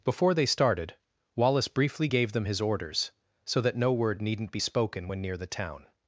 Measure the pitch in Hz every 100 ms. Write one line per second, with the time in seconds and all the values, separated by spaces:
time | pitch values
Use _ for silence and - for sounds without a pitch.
0 | - - 180 170 131 - 135 90 82 -
1 | _ _ _ - 123 139 - - 143 -
2 | 156 123 117 113 104 101 107 101 82 -
3 | - _ _ _ - 135 120 120 123 123
4 | 113 101 107 110 107 104 - 123 113 95
5 | 90 95 95 92 90 - 87 69 - _